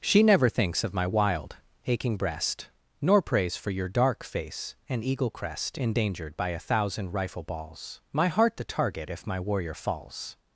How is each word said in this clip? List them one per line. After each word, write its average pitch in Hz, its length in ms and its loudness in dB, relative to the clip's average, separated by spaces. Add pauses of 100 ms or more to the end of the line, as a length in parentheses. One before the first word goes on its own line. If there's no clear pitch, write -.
She 214 200 6
never 175 260 8
thinks 92 340 0
of 92 120 -4
my 92 100 2
wild 98 520 0 (280)
aching 120 320 0
breast, 85 520 -4 (320)
Nor 185 200 6
prays 95 340 0
for - 140 -6
your 92 180 -2
dark 120 360 2
face - 520 -8 (140)
and 120 140 -2
eagle 131 260 0
crest - 480 -8
Endangered 107 580 0
by 92 140 -2
a 85 100 -4
thousand 104 520 -2
rifle 95 320 -4
balls, 80 580 -10 (100)
My 160 160 2
heart 214 300 2
the 123 60 -8
target 82 460 -2
if 87 180 -6
my 95 120 -2
warrior 92 360 -2
falls. - 600 -8 (180)